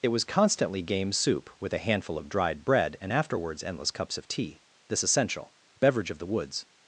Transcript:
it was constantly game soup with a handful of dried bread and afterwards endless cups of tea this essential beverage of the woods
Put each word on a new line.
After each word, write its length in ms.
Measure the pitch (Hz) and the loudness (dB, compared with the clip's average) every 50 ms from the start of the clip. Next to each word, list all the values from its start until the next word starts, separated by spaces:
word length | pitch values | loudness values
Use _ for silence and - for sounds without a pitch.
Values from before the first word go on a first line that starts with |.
| - | 0
it 40 | |
was 160 | 120 117 117 - | 0 0 0 -2
constantly 580 | - - 185 214 202 - - 139 92 95 98 | 0 2 4 4 4 4 0 0 0 0 -4
game 300 | 85 85 104 95 98 98 | -2 -2 0 0 0 0
soup 400 | 95 - - 147 101 67 - - - _ | -2 0 2 2 2 0 -2 -10 -14 _
with 140 | - 92 - | -6 -4 -4
a 120 | 82 85 | -2 2
handful 320 | 107 107 98 - - 82 | 2 0 0 0 -4 -6
of 100 | 78 78 | -6 -6
dried 380 | 73 - 98 90 82 78 76 73 | -2 0 0 2 2 0 -2 2
bread 320 | 127 135 120 82 73 - - | 4 4 4 4 2 -2 -8
and 140 | 98 95 | -6 -2
afterwards 520 | 113 143 156 - 127 92 85 82 78 76 - | 0 0 0 0 -2 -4 -2 -4 -6 -6 -6
endless 280 | 90 92 - 73 - | -8 -8 -4 -6 -6
cups 260 | - - 90 - - | -4 -4 -6 -4 -6
of 120 | 90 - _ | -10 -8 _
tea 320 | - - 131 76 - - _ _ _ _ _ | -4 -4 -4 -6 -8 -16 _ _ _ _ _
this 160 | - 107 - - | -4 -4 -2 0
essential 500 | 113 - 147 120 104 - - - - _ _ _ _ _ _ | 2 2 2 2 0 -4 -8 -8 -14 _ _ _ _ _ _
beverage 300 | - 139 131 117 95 - | 4 6 6 4 -2 -2
of 80 | 82 78 | -6 -6
the 60 | 85 | -4
woods 400 | 92 107 104 76 69 - - - _ _ _ _ | -2 -2 -2 -2 -4 -8 -12 -12 _ _ _ _